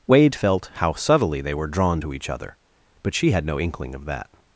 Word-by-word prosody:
Wade 140 +1 +8
felt 95 -6 0
how - - 0
subtly 75 -3 +2
they 70 +1 -4
were 75 +2 -4
drawn 85 0 +1
to 75 -2 -6
each 70 - -8
other. - - -8 0.5
But - - -3
she - - +3
had 75 - 0
no 75 -3 -3
inkling 75 -6 -5
of 70 +1 -13
that. 75 -4 -7
80 Hz, 225 wpm, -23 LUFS, 70-95 Hz, 0.5 s, Wade